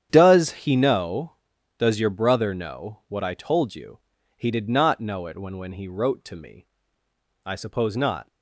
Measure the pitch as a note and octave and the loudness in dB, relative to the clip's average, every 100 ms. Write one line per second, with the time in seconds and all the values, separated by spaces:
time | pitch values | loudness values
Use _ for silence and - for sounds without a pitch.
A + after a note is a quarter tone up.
0 | _ D3 F3 F#3 D#3+ - - C3 C#3 G#2 | _ 8 10 8 4 -6 0 2 4 2
1 | E2+ G#2 E3 _ _ _ _ _ A#2 G#2+ | 0 -6 -8 _ _ _ _ _ 0 2
2 | A2 F#2+ A2+ B2 G#2 F#2 E2 C2 G2 G#2+ | -2 2 2 2 0 -4 -8 -10 -14 -14
3 | _ G2+ F#2 F#2 - E3+ A3 - G#1+ - | _ -6 -6 -8 -2 0 0 -6 -16 -20
4 | _ _ _ _ A#2+ A2+ G#2 B2+ D#3 - | _ _ _ _ -4 -4 -2 2 2 0
5 | A2 F#2+ E2+ D#2+ F#2+ F#2+ F#2 F#2 F#2+ F#2 | -6 -6 -8 -10 -10 -10 -10 -10 -10 -4
6 | B2+ C3 - F2 C2 - _ _ _ _ | -2 -4 -10 -16 -16 -20 _ _ _ _
7 | _ _ _ _ F#2+ F#2+ G#2 - A2 G#2 | _ _ _ _ -10 -8 -6 -2 -2 0
8 | A#2 D#2+ - _ | -2 -4 -12 _